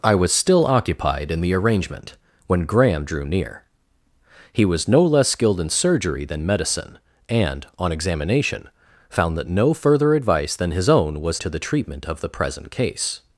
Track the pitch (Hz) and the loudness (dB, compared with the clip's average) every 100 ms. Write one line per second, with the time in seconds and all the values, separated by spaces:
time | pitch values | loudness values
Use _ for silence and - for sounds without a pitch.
0 | 110 101 90 - - 180 131 127 - 82 | 4 4 2 2 4 4 4 2 0 -2
1 | 73 71 76 82 87 92 110 104 80 - | -2 -2 -4 -2 0 2 2 0 -2 -10
2 | - - _ _ - 92 80 107 127 78 | -14 -20 _ _ -2 -2 2 2 2 2
3 | 73 78 71 92 60 50 _ _ _ _ | -4 -6 -2 -4 -4 -10 _ _ _ _
4 | _ _ _ - - - 101 82 - 131 | _ _ _ -20 -6 0 2 2 4 4
5 | 175 147 131 - 113 90 80 - 180 160 | 6 4 2 2 0 2 -2 0 0 0
6 | 90 69 73 78 80 101 - - - - | -2 -4 -6 -4 -2 -2 -2 -4 -8 -20
7 | _ _ - 117 87 69 - - 90 78 | _ _ -4 0 0 -4 -12 -4 -2 -2
8 | 90 82 78 131 - - - _ _ _ | -2 -2 0 0 -2 -8 -14 _ _ _
9 | _ - 85 78 - 90 127 160 143 147 | _ -2 0 -2 -2 2 2 2 2 4
10 | 147 151 117 80 73 - 87 87 92 156 | 4 2 2 0 0 -4 -2 0 4 4
11 | 78 76 82 82 92 78 - 151 110 69 | 2 -2 -4 -4 -4 -6 -4 -4 -4 -8
12 | 78 - 85 - 71 - - - 101 - | -8 -6 -8 -4 -4 -4 -12 -4 -4 -4
13 | - - _ | -8 -8 _